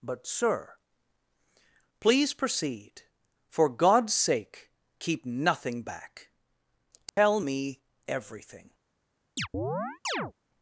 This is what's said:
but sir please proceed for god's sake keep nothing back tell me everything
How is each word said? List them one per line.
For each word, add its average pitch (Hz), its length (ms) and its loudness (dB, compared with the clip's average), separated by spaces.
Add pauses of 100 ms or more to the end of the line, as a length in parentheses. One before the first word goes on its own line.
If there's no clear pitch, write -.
but 123 220 -6
sir - 520 -2 (1200)
please 269 340 4
proceed 127 680 -4 (440)
for 156 220 4
god's 196 440 4
sake - 580 -2 (280)
keep - 260 -4
nothing 127 580 -2
back - 460 -14 (760)
tell 208 360 4
me 135 420 -4 (240)
everything 113 600 -10 (1900)